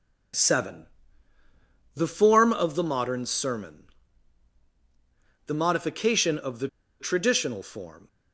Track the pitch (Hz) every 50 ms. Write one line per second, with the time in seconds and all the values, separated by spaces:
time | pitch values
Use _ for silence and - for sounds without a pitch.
0 | _ _ _ _ _ _ - - - - 160 131 101 95 85 80 - - - -
1 | - - - - _ _ _ _ _ - _ _ _ _ _ _ _ _ _ 131
2 | 165 156 - - 208 214 220 220 226 233 220 - 175 165 143 165 175 160 139 127
3 | 120 123 127 123 123 120 - - - 135 120 110 95 80 73 78 - - _ _
4 | _ _ _ _ _ _ _ _ _ _ _ _ _ _ _ _ _ _ _ _
5 | _ _ _ _ _ _ _ _ _ - 147 151 160 175 170 160 - 160 156 -
6 | - 226 233 - - 170 151 151 - 135 120 117 131 143 _ _ _ _ _ _
7 | - - 180 180 170 240 247 - - 139 113 98 92 - - 107 92 82 78 80
8 | 98 _ _ _ _ _